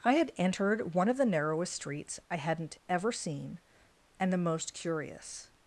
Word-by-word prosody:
I 245 - +7
had 320 +2 +4
entered 185 +1 +2
one 185 +5 +5
of 250 +2 +3
the 275 - +5
narrowest 160 -1 +1
streets 145 +1 -6
I 175 - -1
hadn't 160 -1 -3
ever 180 +6 +2
seen, 175 -4 -6 0.6
and 190 -1 +2
the 185 - +3
most 165 -2 0
curious. 165 -6 -6
180 Hz, 170 wpm, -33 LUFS, 160-200 Hz, 0.6 s, I